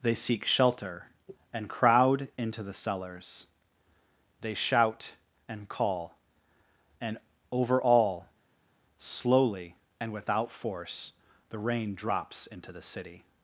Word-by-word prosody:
They 115 -1 +3
seek 115 0 +1
shelter 120 -9 +3 0.5
and 110 -2 -6
crowd 130 +3 +6
into 110 -2 -4
the 100 0 -9
cellars. 90 -2 -6 1.0
They 110 -1 -5
shout 115 +3 +3 0.4
and 105 -2 -10
call, 90 -4 -2 0.8
and - - -4 0.3
over 125 +1 +2
all, 115 -8 +4 0.7
slowly 115 -9 +1 0.2
and 115 -1 -5
without 105 +2 -2
force, - - -4 0.4
the 110 - -8
rain 110 -2 -2
drops - - -3
into - - -14
the - - -15
city. - - -9
110 Hz, 110 wpm, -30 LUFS, 100-120 Hz, 1.0 s, crowd